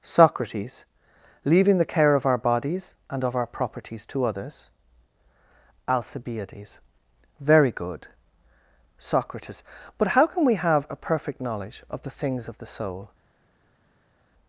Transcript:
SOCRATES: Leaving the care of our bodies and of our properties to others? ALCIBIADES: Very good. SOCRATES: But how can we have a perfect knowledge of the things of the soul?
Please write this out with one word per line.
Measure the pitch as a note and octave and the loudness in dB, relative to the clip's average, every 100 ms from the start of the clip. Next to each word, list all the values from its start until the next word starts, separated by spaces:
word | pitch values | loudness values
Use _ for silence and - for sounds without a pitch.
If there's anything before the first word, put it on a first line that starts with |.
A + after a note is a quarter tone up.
SOCRATES: | - - D#3+ - A2+ A2 A2 - - _ _ _ - _ | 0 6 6 6 -6 -4 -6 -10 -14 _ _ _ -20 _
Leaving | C#3+ F3 G3 F#3 | 4 4 6 2
the | |
care | E3 E3 D3+ | 2 4 4
of | C#3+ | 4
our | C3+ B2 | 2 2
bodies | B2 A#2+ C#3 F#3 - - _ | 2 0 -2 -6 -8 -18 _
and | C3+ B2+ | -4 -2
of | B2 | -2
our | A#2+ | -4
properties | - B2 - - A2+ - | -4 -4 -4 -12 -12 -6
to | C#3 | -2
others? | B2 G2+ B2 - - _ _ _ _ _ _ _ _ _ _ _ - | -2 -2 -10 -12 -18 _ _ _ _ _ _ _ _ _ _ _ -2
ALCIBIADES: | B2+ - C#3 A#2+ A2+ G2 - G2+ - _ _ _ _ _ _ | -2 -2 -10 -8 -8 -8 -12 -16 -18 _ _ _ _ _ _
Very | C#3 D#3 C3+ | 4 6 6
good. | - F2+ D#2+ - _ _ _ _ _ _ _ _ _ | 0 -8 -8 -14 _ _ _ _ _ _ _ _ _
SOCRATES: | - C#3+ - A2+ - G2+ - - - _ | -2 -2 -2 -12 -10 -10 -12 -20 -20 _
But | G3 | 2
how | B3+ D#4+ | 4 4
can | F4+ | 2
we | C#4 | 2
have | F#3+ E3+ D3+ - | 2 2 0 0
a | |
perfect | D3 - D#3+ - - | -12 -2 -2 -2 -6
knowledge | B2+ G#2+ G2 - - | -6 -6 -8 -12 -10
of | - | -10
the | C#3 | -10
things | - C#3 B2+ A2+ | -6 -4 -4 -6
of | A2 | -10
the | A2+ | -10
soul? | - G#2 F#2 G2+ _ _ _ _ _ _ _ _ _ _ _ _ _ | -6 -6 -6 -12 _ _ _ _ _ _ _ _ _ _ _ _ _